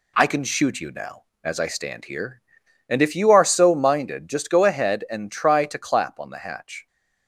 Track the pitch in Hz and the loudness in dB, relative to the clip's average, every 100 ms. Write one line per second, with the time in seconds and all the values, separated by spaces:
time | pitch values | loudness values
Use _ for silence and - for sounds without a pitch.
0 | _ - 143 143 131 - 139 - 76 64 | _ 0 2 0 -4 -2 -2 -2 -12 -12
1 | - - _ _ 80 82 82 - 71 60 | -14 -14 _ _ -8 -4 -6 -6 -10 -12
2 | - 69 113 - _ _ _ _ _ 127 | -12 -10 -10 -14 _ _ _ _ _ 0
3 | 151 165 214 202 170 - 175 156 135 147 | 0 2 6 8 6 4 4 6 2 0
4 | 123 69 - 147 - 170 196 143 107 107 | -4 -12 -8 -8 0 2 2 2 -2 -2
5 | - 110 104 - 156 151 147 - - 120 | -4 -10 -10 -2 2 2 0 -8 -2 -2
6 | 69 - 71 67 92 67 - - _ _ | -2 -10 -14 -12 -12 -14 -14 -20 _ _
7 | _ _ | _ _